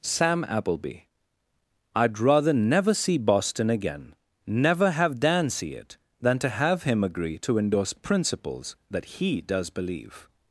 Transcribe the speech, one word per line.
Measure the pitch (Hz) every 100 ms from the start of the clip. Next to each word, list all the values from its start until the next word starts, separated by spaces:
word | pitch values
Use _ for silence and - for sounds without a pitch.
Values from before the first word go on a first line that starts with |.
"Sam | - - 165 170
Appleby, | 156 107 98 80 69 - _ _ _ _ _ _ _ _ _
I'd | 110 117 107
rather | 120 147 147
never | 139 107 165 196
see | 214 - 165
Boston | 110 101 - - 110
again, | 113 95 73 62 - _ _ -
never | 113 151 170 196
have | 156 170 123
Dan | 147 180 147
see | - 82
it, | 64 - - _ _
than | 123 127
to | 135
have | 104 151 180
him | 147 110
agree | 98 87 82 80
to | - 110
endorse | 104 101 98
principles | - - 202 165 - 76 64 67 - _
that | 92
he | - - 190 110
does | - 95 87
believe! | - 90 85 57 - - _ _